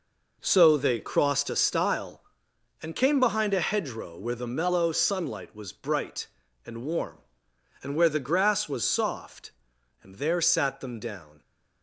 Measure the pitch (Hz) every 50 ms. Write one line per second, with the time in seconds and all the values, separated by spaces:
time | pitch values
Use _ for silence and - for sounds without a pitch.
0 | _ _ _ _ _ _ _ _ - - - 190 170 160 156 139 127 135 120 110
1 | - - - 170 147 143 143 - - - 120 - - - - 165 175 202 175 123
2 | 101 90 90 - _ _ _ _ _ _ _ _ _ _ _ _ - 160 170 -
3 | 254 277 302 277 254 226 180 220 214 208 196 185 - - 202 214 170 135 113 113
4 | 98 87 85 87 101 117 123 110 123 117 123 143 170 180 180 175 170 170 160 -
5 | - - 202 190 175 135 110 98 90 - - 107 104 95 - _ - 139 151 143
6 | 135 113 - - - _ _ _ _ _ _ _ _ 120 117 117 123 147 170 165
7 | 120 87 - - _ _ _ _ _ _ _ _ _ _ _ - - 135 143 156
8 | 170 160 139 143 127 131 165 185 196 214 208 - - - 143 120 - - - -
9 | 220 196 127 87 85 - - - - - _ _ _ _ _ _ _ _ _ _
10 | - 98 95 104 139 156 175 175 - - - 165 147 135 - - - 123 120 110
11 | 107 113 104 92 80 76 76 76 _ _ _ _ _ _ _ _